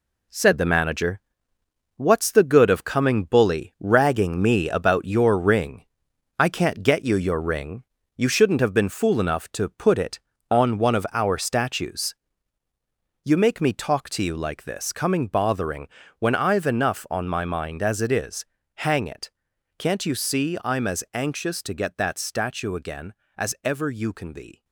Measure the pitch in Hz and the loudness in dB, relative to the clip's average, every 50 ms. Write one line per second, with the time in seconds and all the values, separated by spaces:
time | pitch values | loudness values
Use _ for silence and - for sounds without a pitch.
0 | _ _ _ _ _ _ - - - - 85 - 90 85 85 82 80 80 78 - | _ _ _ _ _ _ -8 2 4 4 4 4 2 4 4 4 2 0 -2 -2
1 | 87 87 95 - _ _ _ _ _ _ _ _ _ _ _ _ _ _ _ - | -2 -4 -4 -6 _ _ _ _ _ _ _ _ _ _ _ _ _ _ _ -4
2 | 127 170 220 - - - - 220 180 135 143 147 123 98 95 - - - - 139 | 2 2 2 2 2 4 4 4 4 8 8 8 8 8 6 2 0 -2 -2 2
3 | 139 131 123 110 92 - - 120 113 95 82 78 - - _ _ - 98 110 123 | 2 4 2 2 0 4 6 6 6 6 4 -2 -4 -10 _ _ 0 4 4 6
4 | 139 147 135 110 98 87 85 87 98 113 120 101 80 78 - 92 85 95 95 90 | 6 4 2 2 0 0 2 2 2 4 4 2 0 0 -2 2 2 2 2 2
5 | - 92 101 117 117 117 104 92 85 98 110 107 80 69 65 - _ _ _ _ | 0 0 0 2 4 4 2 4 4 2 2 2 0 -4 -10 -16 _ _ _ _
6 | _ _ _ _ _ _ _ - 139 175 - - 175 156 - 104 95 127 143 - | _ _ _ _ _ _ _ -2 0 0 0 0 0 0 0 0 2 2 2 2
7 | - 127 104 98 87 92 85 80 80 82 80 73 71 76 90 123 - _ _ _ | 2 0 0 0 2 0 -2 -2 -2 -2 -4 -4 -6 -10 -12 -14 -16 _ _ _
8 | _ _ _ - 120 127 - - 214 196 180 120 123 107 92 110 104 95 - - | _ _ _ -2 -2 -2 4 2 2 4 4 0 0 2 2 0 0 0 -2 -2
9 | 226 226 190 117 95 87 80 82 - - - - 104 85 _ - - 220 185 - | 0 0 2 0 0 0 -2 -4 -6 -10 -6 -6 -6 -6 _ 0 2 2 2 2
10 | 87 - - - _ _ _ _ _ _ 113 117 127 123 113 101 110 120 120 107 | -2 -6 -8 -16 _ _ _ _ _ _ 2 4 4 2 2 0 0 2 2 0
11 | 87 - - 117 110 101 92 85 - - - 120 120 127 - - - - - - | -2 -4 -4 -2 -2 -2 -2 -2 -4 -4 -2 -2 -2 -2 -4 -6 -8 -8 -8 -8
12 | - - - _ _ _ _ _ _ _ _ _ _ _ _ _ _ _ _ _ | -8 -8 -10 _ _ _ _ _ _ _ _ _ _ _ _ _ _ _ _ _
13 | _ _ _ _ _ 139 151 175 208 226 - - 156 135 110 - - - 151 135 | _ _ _ _ _ 0 0 2 2 0 0 0 -2 -2 -2 -2 -2 -2 -2 -2
14 | _ - - - 101 85 80 80 78 76 76 - - - 57 - - - - - | _ -8 -6 -4 -4 -2 -2 -4 -6 -6 -8 -8 -12 -12 -10 -8 -8 -10 -8 -4
15 | 151 180 185 175 131 98 - 101 98 110 110 92 90 78 76 71 71 _ _ - | -2 -2 0 -2 -2 -2 -2 0 0 0 0 -2 -2 -6 -6 -8 -12 _ _ -20
16 | - - _ _ 110 117 123 - 135 180 208 202 160 151 120 117 135 127 104 - | -20 -20 _ _ -2 0 0 0 0 0 0 0 0 0 0 0 0 -2 -2 -4
17 | - - - 92 90 90 87 85 87 87 87 82 80 80 80 80 101 107 110 101 | -8 -6 -6 -4 -4 -2 -4 -4 -4 -4 -4 -4 -6 -6 -6 -2 -2 -2 0 -2
18 | 113 117 131 107 69 58 - - - _ _ _ _ _ _ - - 156 156 143 | -2 -2 -2 -2 -4 -6 -14 -14 -16 _ _ _ _ _ _ -6 -2 -2 -2 -2
19 | 104 76 - - - - _ _ _ _ _ _ _ _ _ _ - 165 190 190 | -2 -6 -10 -14 -16 -18 _ _ _ _ _ _ _ _ _ _ -4 -4 -4 -2
20 | - 170 131 - - - - 135 139 156 175 - - 117 131 131 120 101 92 87 | -4 -4 -4 -4 -4 -4 -2 -2 -2 -4 -6 -6 -4 -4 -2 -2 -2 -2 -2 -4
21 | - _ - 117 135 151 143 - - 170 175 - - - 92 - 101 - _ - | -8 _ -6 -4 -4 -4 -6 -6 -8 -6 -8 -6 -10 -10 -6 -4 -6 -6 _ -4
22 | 101 87 80 - - - _ 117 107 123 - - - 107 92 87 76 - 76 71 | -4 -4 -4 -6 -10 -6 _ -4 -4 -4 -6 -8 -8 -6 -8 -8 -8 -10 -12 -12
23 | 76 95 - _ _ _ _ - 101 - - _ _ 127 143 139 156 147 123 107 | -14 -16 -18 _ _ _ _ -8 -8 -8 -8 _ _ -4 -4 -2 -4 -6 -4 -4
24 | 110 110 101 - 92 82 76 73 60 55 50 _ _ _ | -6 -6 -6 -8 -12 -12 -12 -14 -16 -18 -20 _ _ _